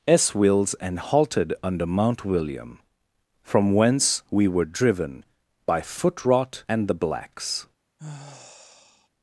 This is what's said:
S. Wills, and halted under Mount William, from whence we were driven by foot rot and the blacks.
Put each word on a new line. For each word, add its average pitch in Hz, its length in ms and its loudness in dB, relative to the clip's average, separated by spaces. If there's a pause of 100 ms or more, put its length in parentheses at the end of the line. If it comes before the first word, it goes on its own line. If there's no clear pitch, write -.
S. 165 260 4
Wills, 101 480 2
and 92 160 -6
halted 101 640 0
under 90 240 -2
Mount 104 400 -2
William, 69 540 -4 (640)
from 101 320 2
whence 120 560 2
we 101 160 4
were 90 180 0
driven 82 580 -2 (440)
by 82 140 0
foot - 440 -4
rot 127 420 0
and 110 200 0
the 92 80 0
blacks. - 720 -6 (1600)